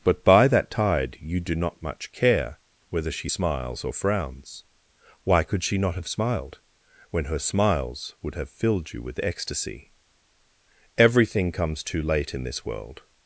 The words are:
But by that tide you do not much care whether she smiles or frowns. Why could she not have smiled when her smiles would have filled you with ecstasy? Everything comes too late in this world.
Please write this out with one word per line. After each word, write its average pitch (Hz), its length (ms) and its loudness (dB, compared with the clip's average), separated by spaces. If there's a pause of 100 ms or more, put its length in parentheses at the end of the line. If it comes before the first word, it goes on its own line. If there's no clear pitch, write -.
But - 200 2
by 101 240 8
that 131 240 2
tide 80 480 0
you 85 200 -4
do 85 160 -2
not 85 260 -2
much - 300 -8
care 82 480 0 (300)
whether 80 220 -2
she - 180 -8
smiles 67 580 -2
or 65 100 -4
frowns. 78 680 -4 (600)
Why 87 200 6
could 92 200 -2
she - 140 -2
not 95 180 0
have 92 120 -6
smiled 104 520 -4 (520)
when 80 140 0
her 76 140 -2
smiles 78 840 0
would - 140 -6
have 71 140 -6
filled 104 440 -2
you 58 80 -8
with 62 220 -8
ecstasy? - 680 -6 (1040)
Everything 117 540 4
comes 80 320 -2
too - 180 -4
late 76 320 0
in 65 100 -6
this 62 220 -8
world. 55 380 -10 (220)